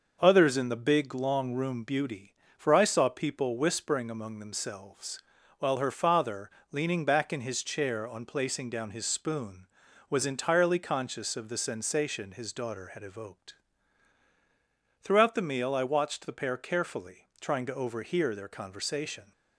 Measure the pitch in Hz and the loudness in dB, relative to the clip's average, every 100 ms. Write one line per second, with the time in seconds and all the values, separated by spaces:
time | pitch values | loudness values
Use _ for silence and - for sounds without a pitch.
0 | _ _ 180 190 156 127 123 120 120 147 | _ _ 8 10 8 4 -2 -2 4 4
1 | 135 127 131 139 127 123 131 123 113 135 | 2 -2 0 0 0 -2 -2 -4 -4 -2
2 | 139 98 101 _ _ _ - 156 208 - | -2 -6 -14 _ _ _ 6 8 8 6
3 | 131 - 151 - 131 117 160 - - 139 | 4 2 -4 -2 -2 2 0 0 -2 -2
4 | 117 113 110 107 104 101 127 98 101 - | -2 -8 -8 -10 -8 -6 -6 -10 -16 -14
5 | - - _ _ _ _ 139 131 135 - | -12 -12 _ _ _ _ -2 0 -2 2
6 | 175 170 127 101 104 - _ 143 165 175 | 4 4 2 -6 -12 -20 _ -4 -2 0
7 | 139 147 - 151 123 120 - - 139 113 | 4 4 2 -6 -4 -6 -4 -2 0 -2
8 | 113 113 120 147 131 - 123 117 107 113 | -6 -10 -6 -2 -2 -4 -6 -6 -6 -6
9 | - - 160 151 110 92 92 _ _ - | -4 -4 -2 -4 -6 -14 -20 _ _ -20
10 | _ 139 135 135 - 170 175 180 - 143 | _ 0 0 -2 2 4 6 2 0 -2
11 | 127 - 104 131 110 120 - 113 107 156 | -2 -6 -6 -8 -6 -4 -4 -4 -2 0
12 | 147 - 98 95 110 - 120 98 90 107 | 0 -4 -8 -10 -10 -6 -6 -8 -12 -14
13 | 101 104 107 90 - - _ _ _ _ | -14 -12 -14 -14 -20 -20 _ _ _ _
14 | _ _ _ _ _ _ _ _ _ _ | _ _ _ _ _ _ _ _ _ _
15 | - 202 226 233 165 131 123 135 131 147 | 2 4 4 2 -2 -2 0 -2 0 0
16 | 147 - - 135 135 127 - 175 170 113 | 0 -6 -10 -6 -4 -4 -2 -2 -2 -6
17 | 90 95 _ _ - 139 127 135 127 113 | -12 -20 _ _ -4 -2 -2 -4 -4 -6
18 | 107 175 147 101 98 - 98 98 - 147 | -2 0 0 -2 -10 -12 -12 -8 -6 -4
19 | 151 - - _ _ | -6 -10 -16 _ _